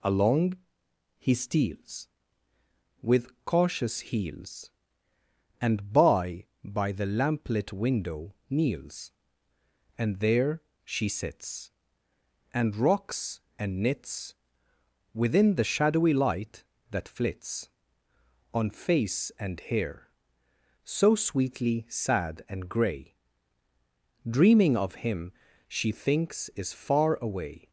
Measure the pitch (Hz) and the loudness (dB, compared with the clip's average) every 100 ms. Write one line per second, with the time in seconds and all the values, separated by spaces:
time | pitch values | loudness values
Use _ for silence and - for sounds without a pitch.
0 | 101 98 104 143 180 180 _ _ _ _ | 0 2 4 4 0 -4 _ _ _ _
1 | _ _ - 123 - 160 107 71 - - | _ _ 0 0 0 0 0 -4 -14 -16
2 | - _ _ _ _ _ _ _ _ _ | -16 _ _ _ _ _ _ _ _ _
3 | 113 123 120 _ - 170 175 - 117 - | 2 2 2 _ 0 2 2 0 -4 -6
4 | - 117 87 - - - - _ _ _ | -4 -4 -4 -8 -14 -16 -20 _ _ _
5 | _ _ _ _ _ _ 120 107 101 117 | _ _ _ _ _ _ 0 0 2 4
6 | 165 101 90 87 - _ - 101 101 98 | 6 4 0 -8 -14 _ -8 -4 -4 -2
7 | 98 104 143 151 - 110 - 98 120 123 | -2 0 0 -2 -2 -4 -4 -4 0 0
8 | 85 78 104 - _ 143 156 80 69 - | -2 -8 -10 -18 _ 0 0 -2 -8 -16
9 | - _ _ _ _ _ _ _ _ - | -18 _ _ _ _ _ _ _ _ -4
10 | 110 98 107 120 139 160 _ _ - - | -4 0 2 2 2 -4 _ _ -12 -4
11 | 104 - 78 - - - - _ _ _ | -4 -4 -8 -8 -14 -14 -16 _ _ _
12 | _ _ _ _ _ 123 117 104 139 196 | _ _ _ _ _ -2 -2 2 2 2
13 | - - - - _ - 104 92 113 139 | -2 -10 -10 -14 _ -8 -6 0 -2 -2
14 | - - - _ _ _ _ _ _ _ | -10 -14 -14 _ _ _ _ _ _ _
15 | _ 110 117 156 214 160 110 - 151 160 | _ -2 2 4 4 4 0 2 2 4
16 | 165 135 135 87 107 - _ _ _ 98 | 4 4 2 0 -6 -14 _ _ _ -8
17 | - - 117 - - - - _ _ _ | -8 -4 -4 -4 -12 -12 -14 _ _ _
18 | _ _ _ _ _ 117 107 - - 170 | _ _ _ _ _ -2 -2 -4 0 2
19 | 101 - - - 98 87 - 113 80 - | 0 -4 -10 -8 -8 -8 -4 -2 -2 -8
20 | _ _ _ _ _ _ _ _ - - | _ _ _ _ _ _ _ _ -12 2
21 | 202 220 - 135 131 - 117 117 113 - | 4 4 0 0 0 0 0 0 -4 -8
22 | - 113 82 82 - 95 90 117 110 71 | 0 0 0 -8 -10 -8 -4 0 0 -2
23 | 69 _ _ _ _ _ _ _ _ _ | -14 _ _ _ _ _ _ _ _ _
24 | _ _ - 117 196 226 180 113 95 - | _ _ -4 4 8 8 6 4 0 -4
25 | 117 92 87 _ _ _ _ - 113 - | -4 -2 -6 _ _ _ _ -4 -4 -2
26 | - 151 165 - - - 92 - - 143 | 0 0 -2 -8 -12 -8 -10 -10 -2 0
27 | 156 156 117 95 76 78 _ | 2 0 -4 -6 -8 -10 _